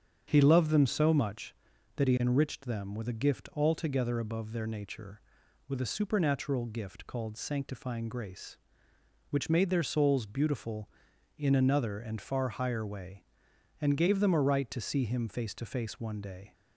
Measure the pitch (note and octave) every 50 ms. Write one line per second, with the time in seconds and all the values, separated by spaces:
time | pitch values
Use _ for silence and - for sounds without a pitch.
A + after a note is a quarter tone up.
0 | _ _ _ _ _ - - D3 C#3 C#3+ D#3+ F3 D#3+ D3+ D#3 D3+ C#3 B2+ - -
1 | D3+ D#3+ D#3+ D3 A#2 G2+ G2+ - - - _ _ _ _ _ _ _ _ _ -
2 | C#3 C3 B2+ B2 B2 B2 B2 C3+ D#3 D3 - - - B2 A2+ G2+ G2+ G2 G2+ A2
3 | A2 A#2 A#2 A2 B2+ C#3+ C3 - - - - D3+ D3 D#3 E3 - - D3+ C3 C3+
4 | B2 A#2+ A#2+ A#2 A2+ G#2 A2+ A2+ G#2+ A2 A2+ A#2 A2 A2 A2 G#2+ G#2 - - -
5 | G2+ F#2 - - _ _ _ _ _ _ _ _ _ - C3+ B2 C3 - - -
6 | G#3 - A3 G3+ F3 D3 C#3 - - - C#3 B2+ A#2+ A#2+ G#2+ A2+ G2+ F#2 - -
7 | - - - A#2+ A2+ A2 G#2+ - - - D3 C#3+ C3+ - B2+ - - B2+ A#2+ A#2
8 | A#2 A2+ A#2 B2 A2 F#2+ F#2 - - - - _ _ _ _ _ _ _ _ _
9 | _ _ _ _ _ _ - C#3+ - - D#3+ E3+ F#3+ F3 F3+ F3 D3+ - - D#3
10 | D3 C#3+ C#3 C3 A2+ G2+ G#2 B2+ D3 D#3 C#3+ - - A#2+ G#2+ G#2+ G#2+ _ _ _
11 | _ _ _ _ _ _ _ - D3 C#3 C#3 C3+ C3 C3 C#3 D3 B2 G#2+ G2+ G#2
12 | A#2 A2+ A2 G#2+ - - C#3 C3+ C3 B2 - - B2+ B2+ A#2+ A2+ A2 G2+ G#2 G2+
13 | F#2 F2 F#2+ G2 _ _ _ _ _ _ _ _ _ _ _ _ D3+ C#3+ C#3+ C#3
14 | E3 F3+ G#3 G3 G#3 G3 F3 D3+ C3+ C#3 C#3 C#3 C#3 - - A#2+ - - - C#3+
15 | B2+ G2+ A#2+ B2 A#2 A2 - B2 A#2 G#2+ - - A#2 - - B2+ A#2 A2 - -
16 | A#2 A2 G#2+ G#2 G2+ G2 F#2 F2+ G2+ - _ _ _ _ _